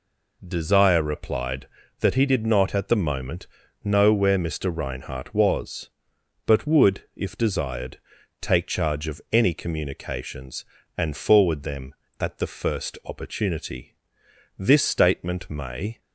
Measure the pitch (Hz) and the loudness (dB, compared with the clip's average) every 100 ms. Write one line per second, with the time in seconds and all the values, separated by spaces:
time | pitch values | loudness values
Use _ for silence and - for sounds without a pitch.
0 | _ _ _ _ 92 87 80 98 98 87 | _ _ _ _ -4 -4 2 4 6 4
1 | 76 73 - 67 64 65 - _ _ _ | 0 -4 -4 -4 -4 -6 -10 _ _ _
2 | 101 123 135 131 110 104 95 101 - 113 | 0 2 2 0 2 2 2 0 0 0
3 | 80 67 65 85 - _ _ _ 104 101 | 0 -2 -6 -8 -10 _ _ _ 0 4
4 | 104 104 98 98 85 - 95 82 69 65 | 4 4 2 2 -2 -2 -4 -2 -4 -6
5 | - 65 - 104 101 76 57 - - _ | -8 -8 -4 2 2 2 -4 -12 -16 _
6 | _ _ _ _ - 110 - 156 104 98 | _ _ _ _ 2 2 4 6 6 4
7 | _ - 95 - 117 92 69 62 65 - | _ -8 -6 -2 -2 0 -4 -6 -8 -12
8 | _ _ _ _ - 90 - - 80 76 | _ _ _ _ 0 0 0 -2 0 0
9 | 78 71 _ 113 107 82 87 78 73 69 | -4 -8 _ 2 2 0 -4 -4 -6 -8
10 | - 65 - 67 67 - - _ _ - | -8 -8 -8 -12 -12 -14 -16 _ _ -4
11 | 80 71 - 107 92 76 71 69 67 _ | -4 -4 4 6 6 0 -4 -8 -10 _
12 | _ _ 87 _ 92 - 82 71 - - | _ _ -6 _ -6 -2 -4 -4 -8 -12
13 | - - 80 - 104 80 - 64 - _ | -14 -10 -10 -4 -2 -2 -6 -10 -12 _
14 | _ _ _ _ _ - 95 143 - - | _ _ _ _ _ -4 4 4 4 4
15 | 92 95 87 90 - 73 65 62 104 - | 4 4 -2 -4 -4 -8 -6 -6 -8 -8
16 | _ | _